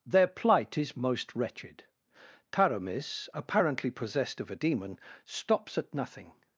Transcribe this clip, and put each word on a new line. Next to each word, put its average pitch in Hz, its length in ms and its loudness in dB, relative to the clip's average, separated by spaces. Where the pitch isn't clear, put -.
'Their 180 240 6
plight 180 500 2
is 151 200 -4
most 123 380 -2
wretched. - 480 -6
Taramis, 110 840 0
apparently 147 580 0
possessed 120 500 -4
of 104 80 -6
a 98 60 -6
demon, 98 460 -2
stops - 520 -2
at - 160 -4
nothing. 110 400 -8